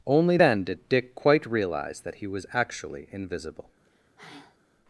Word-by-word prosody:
Only 165 +6 +4
then 150 - +5
did 95 0 -9
Dick 125 -1 0
quite 145 -3 +4
realize 115 -3 -4
that - - -11
he 105 - -11
was 95 -1 -8
actually 70 +2 -4
invisible. 95 -2 -11
115 Hz, 135 wpm, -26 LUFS, 95-145 Hz, -, then